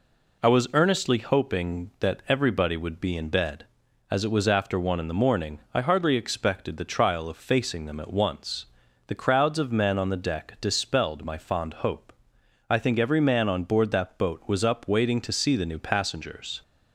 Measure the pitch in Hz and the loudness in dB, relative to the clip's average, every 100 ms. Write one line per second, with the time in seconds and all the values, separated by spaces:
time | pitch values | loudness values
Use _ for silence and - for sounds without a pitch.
0 | _ _ _ _ 117 123 120 151 180 185 | _ _ _ _ 4 6 4 2 4 2
1 | - 120 - 139 131 92 87 87 90 _ | 0 0 2 0 2 -2 -2 -4 -8 _
2 | 98 - - 135 139 95 87 82 82 82 | -2 -2 0 2 2 2 0 0 -4 -4
3 | 95 85 78 92 80 71 - _ _ _ | -4 -2 0 0 0 -6 -20 _ _ _
4 | _ 101 107 110 101 98 - 95 90 87 | _ -2 0 2 4 2 2 -2 0 -2
5 | 80 87 131 104 78 76 _ 120 127 190 | -2 2 2 2 -4 -10 _ -2 0 0
6 | 170 127 - - 107 92 - 85 87 - | 2 0 -2 -2 -2 -2 -8 -8 -8 0
7 | 110 85 82 80 - 131 113 85 76 76 | 2 2 -6 -12 -2 0 0 -8 -10 -10
8 | - 95 101 71 - - - _ _ _ | -4 0 0 -2 -10 -12 -12 _ _ _
9 | - 104 - 131 151 156 135 113 101 98 | -12 -4 2 2 2 0 -2 2 2 2
10 | 95 95 90 78 - - 104 - - 131 | -2 -2 -4 -6 -10 -6 -4 -4 -2 -2
11 | 90 76 80 80 - 90 82 - 117 78 | -2 -6 -10 -10 -4 -4 -4 -4 -6 -6
12 | - _ _ _ _ _ _ 117 131 117 | -14 _ _ _ _ _ _ 0 2 0
13 | 120 156 143 120 107 90 90 110 110 98 | 2 2 4 2 0 0 0 2 2 0
14 | 90 _ 95 80 - 98 113 123 - 104 | -2 _ -2 -2 -4 0 0 -2 0 0
15 | 120 120 - - 147 127 85 80 - 101 | 2 0 -2 -2 0 0 -2 -6 -2 -2
16 | 95 82 76 - - - _ _ _ | -2 -8 -12 -14 -12 -12 _ _ _